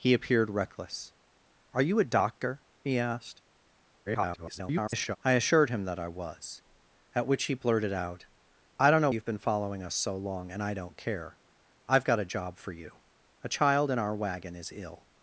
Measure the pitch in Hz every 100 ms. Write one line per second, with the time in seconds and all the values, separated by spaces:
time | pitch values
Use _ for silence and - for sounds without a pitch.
0 | 131 123 - 120 110 101 92 - 90 -
1 | - _ _ _ _ _ _ 123 147 220
2 | 139 113 98 - 127 139 _ _ 135 127
3 | 120 117 - - _ _ _ _ _ _
4 | - 110 90 87 82 - 92 123 107 120
5 | - 104 131 127 - 165 139 117 95 90
6 | 85 87 85 80 - - _ _ _ _
7 | _ 127 123 139 - 131 120 113 104 95
8 | 87 87 - _ _ _ _ - 139 160
9 | 147 113 - 107 - 107 101 98 90 -
10 | 117 95 98 95 90 95 104 98 90 -
11 | - 95 78 - _ _ _ _ - 131
12 | 131 113 92 104 90 90 - 85 80 -
13 | _ _ _ _ - - 143 139 143 123
14 | 107 107 101 90 90 87 85 - 87 -
15 | _ _